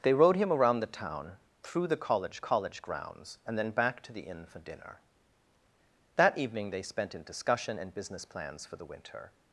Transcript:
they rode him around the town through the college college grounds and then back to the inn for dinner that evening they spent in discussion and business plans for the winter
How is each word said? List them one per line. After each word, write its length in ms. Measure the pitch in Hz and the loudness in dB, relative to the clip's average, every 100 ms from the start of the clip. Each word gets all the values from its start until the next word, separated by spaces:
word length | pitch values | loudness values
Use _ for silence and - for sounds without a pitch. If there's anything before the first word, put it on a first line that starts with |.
they 100 | 131 | 6
rode 220 | 135 170 | 8 8
him 160 | 185 202 | 8 2
around 280 | 151 120 120 | 6 6 4
the 80 | 110 | -2
town 460 | - 95 76 78 95 _ _ | -6 -6 -6 -8 -16 _ _
through 240 | - 170 175 | -4 -2 0
the 100 | 151 | 0
college 440 | - 107 92 - | 2 0 0 -8
college 420 | - 113 95 - | 0 0 0 -8
grounds 580 | - 78 - - - - | -8 -6 -6 -12 -16 -14
and 140 | - 110 | -6 -2
then 120 | 110 | 0
back 320 | 110 120 - | 2 0 -2
to 100 | - | -12
the 80 | 107 | -12
inn 260 | 85 85 85 | -10 -12 -14
for 120 | - | -14
dinner 420 | 80 80 - - _ _ _ _ _ _ _ _ _ _ _ - | -14 -14 -16 -20 _ _ _ _ _ _ _ _ _ _ _ 6
that 200 | 180 170 | 6 6
evening 340 | 127 110 101 | -4 -2 -4
they 120 | 95 | -6
spent 320 | 98 - 101 | -4 -4 -4
in 80 | 87 | -6
discussion 560 | 78 87 - 120 - 104 | -12 -4 0 0 0 -6
and 160 | 95 | -6
business 320 | 101 95 92 | -8 -8 -10
plans 400 | - 95 76 73 | -10 -8 -8 -10
for 120 | - - | -14 -14
the 80 | |
winter 480 | 78 73 - 55 - _ _ | -12 -14 -12 -14 -14 _ _